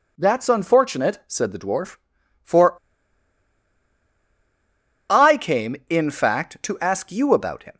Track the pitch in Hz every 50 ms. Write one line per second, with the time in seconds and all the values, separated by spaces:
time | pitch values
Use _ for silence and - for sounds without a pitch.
0 | _ _ _ - 156 196 226 254 - - 240 214 185 - 233 254 262 247 - 135
1 | 131 175 208 - _ _ - - 123 101 95 98 - 98 104 139 185 - - _
2 | _ _ _ _ _ _ _ _ _ - - 170 175 175 - - _ _ _ _
3 | _ _ _ _ _ _ _ _ _ _ _ _ _ _ _ _ _ _ _ _
4 | _ _ _ _ _ _ _ _ _ _ _ _ _ _ _ _ _ _ _ _
5 | _ - 196 233 285 311 311 262 - - 147 117 107 113 131 147 _ _ 165 165
6 | 156 147 139 - - 113 107 131 165 - - - - - 202 - 170 180 190 185
7 | - - 175 214 277 285 226 123 - 87 69 - - - _